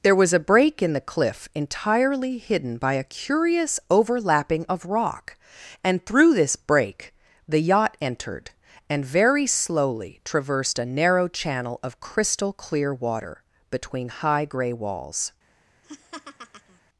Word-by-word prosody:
There 195 -1 +7
was 190 -2 +5
a 180 - +6
break 230 - +5
in 175 -4 +1
the 135 - -5
cliff - - -2
entirely 250 - 0
hidden 155 - -3
by 135 +3 0
a 135 -1 -2
curious 320 - 0
overlapping 180 -8 +2
of 185 0 -4
rock, 220 +5 -3 0.5
and 185 -1 +1
through 300 - +6
this - - +3
break - - 0 0.3
the 155 -1 +2
yacht 190 +7 +3
entered 130 -5 -7 0.4
and 145 -1 -2
very 235 - +4
slowly 140 - 0
traversed 135 -4 -1
a 120 - -3
narrow 175 +7 +3
channel 125 -8 -5
of 125 -1 -9
crystal 205 -2 -1
clear 150 -7 -4
water 120 -5 -6 0.3
between 125 -1 -7
high 150 +4 -1
gray 130 -4 -4
walls. 100 -6 -5
165 Hz, 130 wpm, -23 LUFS, 135-215 Hz, 0.5 s, There